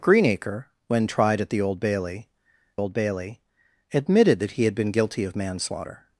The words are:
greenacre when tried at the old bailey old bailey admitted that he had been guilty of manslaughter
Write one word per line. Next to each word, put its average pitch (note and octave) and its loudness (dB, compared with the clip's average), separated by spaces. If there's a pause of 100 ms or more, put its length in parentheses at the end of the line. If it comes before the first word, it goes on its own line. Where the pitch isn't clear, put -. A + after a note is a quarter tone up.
greenacre A#2+ 2 (180)
when A2+ 2
tried G#2+ 0
at G2+ -4
the G#2+ 0
old G2 -2
bailey G2 -4 (480)
old G2+ -4
bailey G#2 -4 (540)
admitted D#3+ 4
that G2+ -2
he B2 -2
had G#2+ 2
been G#2 0
guilty A2 0
of F#2 -8
manslaughter F#2 -8 (140)